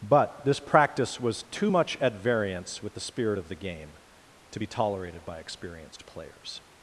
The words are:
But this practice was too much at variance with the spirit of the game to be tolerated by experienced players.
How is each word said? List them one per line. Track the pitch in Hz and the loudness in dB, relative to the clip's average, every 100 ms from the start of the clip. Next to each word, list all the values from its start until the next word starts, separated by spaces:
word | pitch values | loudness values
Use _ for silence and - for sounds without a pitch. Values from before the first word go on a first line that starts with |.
But | 101 147 110 - | 6 6 6 0
this | 139 139 | 0 0
practice | - 156 143 - 120 - | 6 6 8 2 -2 0
was | 120 107 | -2 -2
too | - - 208 | -8 -2 2
much | 185 156 - | 4 2 2
at | 131 | 0
variance | 104 110 117 101 90 90 - | 0 0 2 0 -4 -8 -10
with | 104 | -10
the | - | -10
spirit | - - 110 101 | -8 -2 0 -2
of | 82 | -4
the | |
game | 92 98 82 76 - - - - - - | -8 -8 -10 -14 -20 -20 -20 -20 -20 -14
to | - | -8
be | 107 | -6
tolerated | - 110 98 90 85 | -2 -2 -2 -6 -10
by | 80 82 | -12 -12
experienced | 82 - 90 85 76 - - | -14 -12 -12 -12 -16 -20 -16
players. | - 76 - - - - - | -16 -16 -16 -16 -16 -18 -20